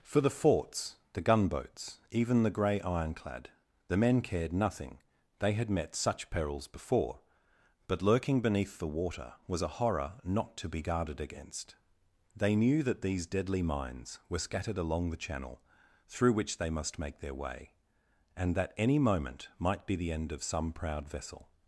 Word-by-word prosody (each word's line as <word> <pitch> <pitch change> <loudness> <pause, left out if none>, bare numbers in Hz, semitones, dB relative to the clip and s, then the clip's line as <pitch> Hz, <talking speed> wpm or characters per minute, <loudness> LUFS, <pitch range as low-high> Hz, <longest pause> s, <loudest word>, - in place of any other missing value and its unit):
For 150 - +4
the 140 -2 +4
forts, - - +3 0.2
the - - -4
gunboats, 110 -5 +2
even 120 +1 +4
the 110 - +5
grey 100 -1 +2
ironclad, 80 -7 -4 0.4
the 90 - +1
men 120 +3 +6
cared 90 -9 -3
nothing 90 -7 -1 0.4
they 100 +1 +3
had 115 +1 -1
met 100 - -1
such - - 0
perils 70 -2 -3
before - - 0 0.7
but - - -1
lurking 120 +6 +5
beneath 100 -3 +1
the 85 - -4
water 80 +2 -4
was - - -2
a - - -4
horror 95 -13 0
not - - -1
to - - -6
be 80 -1 -5
guarded 85 -4 -2
against. - - -9 0.6
They 105 -1 +3
knew 130 +9 +5
that 120 -5 0
these 95 -3 -1
deadly 95 +1 -1
mines 65 -6 -4
were - - -1
scattered 100 +2 -4
along 85 0 0
the 80 - -6
channel 65 -1 -8 0.5
through 125 0 +5
which 105 -1 -1
they 85 - -1
must 80 -1 -3
make - - -7
their 70 - -8
way, 70 +1 -9 0.6
and 90 -1 0
that 90 0 -1
any 130 +8 +5
moment 80 - +1
might - - -1
be 95 - +1
the 85 -2 -3
end 80 -1 -4
of - - -7
some 80 0 -1
proud 75 -2 -5
vessel. 75 - -10
90 Hz, 170 wpm, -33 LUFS, 80-110 Hz, 0.7 s, men